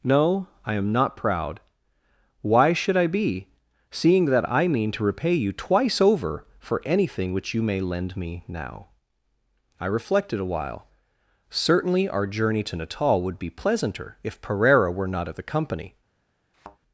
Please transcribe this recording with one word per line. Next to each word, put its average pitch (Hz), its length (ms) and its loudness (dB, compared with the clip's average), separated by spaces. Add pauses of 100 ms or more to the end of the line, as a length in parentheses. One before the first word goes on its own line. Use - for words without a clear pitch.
"No, 160 440 2 (180)
I 107 80 -2
am 104 180 0
not 123 240 2
proud. 82 440 -2 (800)
Why 120 320 4
should 185 240 0
I 175 100 2
be, 160 400 -2 (440)
seeing 180 340 4
that 127 240 2
I 151 180 2
mean 113 260 0
to 110 100 -4
repay 131 300 0
you 101 200 0
twice 214 480 0
over 131 440 2 (140)
for - 260 -4
anything 139 480 0
which 95 200 -4
you 113 80 0
may 101 200 0
lend 90 360 -4
me 87 300 -8
now?" 78 400 -10 (920)
I 90 60 -8
reflected 117 540 -2
a 95 60 -4
while. 76 420 -6 (640)
Certainly 180 580 0
our 101 180 -2
journey 110 380 -2
to - 120 -8
Natal 95 460 0
would 90 160 -4
be 87 120 -6
pleasanter - 760 -4
if - 180 -8
Pereira 107 500 4
were 95 160 -4
not 90 200 -4
of 80 100 -10
the - 80 -12
company. 151 520 -6 (1000)